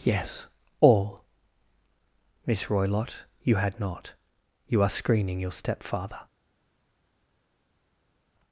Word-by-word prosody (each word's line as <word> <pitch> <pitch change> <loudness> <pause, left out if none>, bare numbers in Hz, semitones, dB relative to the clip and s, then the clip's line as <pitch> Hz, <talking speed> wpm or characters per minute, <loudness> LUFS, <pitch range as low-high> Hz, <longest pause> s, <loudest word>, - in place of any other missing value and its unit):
"Yes, - - -1 0.3
all." 100 0 +6 1.3
"Miss 110 -5 +2
Roylott, 105 +3 -1 0.3
you 115 -4 +3
had 100 +3 -2
not. 100 -5 -7 0.5
You 110 - +2
are 100 - +4
screening 100 -4 +1
your 90 -1 -4
stepfather." - - -5
100 Hz, 85 wpm, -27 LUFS, 95-110 Hz, 1.3 s, all